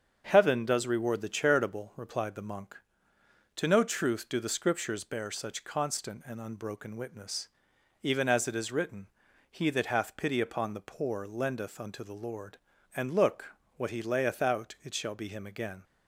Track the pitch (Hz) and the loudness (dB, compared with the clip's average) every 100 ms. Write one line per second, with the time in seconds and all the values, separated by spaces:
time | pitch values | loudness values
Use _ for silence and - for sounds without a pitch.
0 | _ _ - 196 196 123 113 123 123 117 | _ _ 8 8 8 2 2 2 4 2
1 | 117 113 104 - 147 143 110 104 104 - | 2 0 -2 2 4 6 4 -4 -12 -14
2 | 113 123 107 104 104 101 101 - _ _ | -6 -4 -4 -6 -8 -10 -10 -20 _ _
3 | _ _ _ _ _ - 156 202 226 - | _ _ _ _ _ -4 4 6 4 0
4 | 143 113 - 123 110 - 175 170 - 107 | 0 0 -2 -4 -2 0 0 0 -2 -6
5 | - 120 104 - 113 - - 151 147 - | -6 -8 -6 -6 -8 -10 -6 -2 -2 -4
6 | - 107 127 113 113 110 110 107 110 110 | -8 -12 -12 -10 -10 -8 -8 -8 -10 -10
7 | 127 107 98 - - _ _ _ _ _ | -10 -12 -8 -8 -8 _ _ _ _ _
8 | 143 135 131 123 123 113 113 131 175 107 | -2 2 4 4 4 -2 -2 -2 -4 -8
9 | 98 _ _ _ _ - 160 135 113 120 | -16 _ _ _ _ -2 2 2 2 2
10 | 104 - 160 127 113 - 110 104 - - | 0 -4 0 2 0 -2 -4 -4 -12 -6
11 | 139 104 101 110 135 123 101 - 110 101 | -4 -2 -6 -2 -2 -2 -8 -8 -12 -10
12 | 101 101 117 110 101 - _ _ _ - | -12 -8 -8 -8 -12 -18 _ _ _ -6
13 | 127 180 165 - - - _ - 123 117 | -2 4 4 2 -18 -20 _ -6 -4 -4
14 | 110 127 127 - 131 117 113 - 135 - | 0 2 2 2 2 2 -4 -14 -8 -6
15 | 113 107 104 107 101 101 110 95 95 _ | -6 -6 -8 -8 -10 -6 -8 -8 -18 _